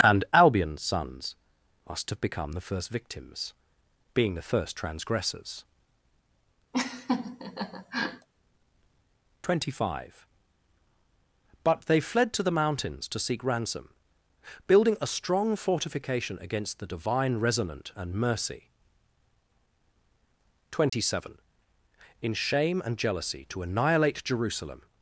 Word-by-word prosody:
And 100 -2 +8
Albion's 100 - +8
Sons 65 0 -3 0.5
Must - - -5
have - - -5
become 75 -2 -4
the 90 - -6
first 90 -1 -5
Victims, 120 0 -7 0.6
being 110 -6 +4
the 85 - -9
first - - 0
transgressors: 80 0 -4 3.8
twenty - - -1
five - - -11 1.4
But 165 -1 +4
they 160 -1 +5
fled 235 - +2
to - - +1
the 180 -4 +1
mountains 145 - 0
to - - -4
seek 125 -1 -2
ransom: 115 -5 -2 0.8
building 210 +3 +8
A - - 0
Strong 205 +4 +1
Fortification 145 - -2
against 105 -2 -4
the 105 - -9
Divine 120 +9 0
Resonant 115 - -1
and 90 -3 -8
Mercy, 115 -1 -1 2.0
twenty - - +2
seven - - -1 0.9
In 115 -1 -1
Shame 155 +10 +2
and 120 -5 -3
Jealousy 65 - -2
to 95 - -6
annihilate 145 - +3
Jerusalem! 105 - -3
120 Hz, 105 wpm, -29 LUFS, 95-155 Hz, 3.8 s, And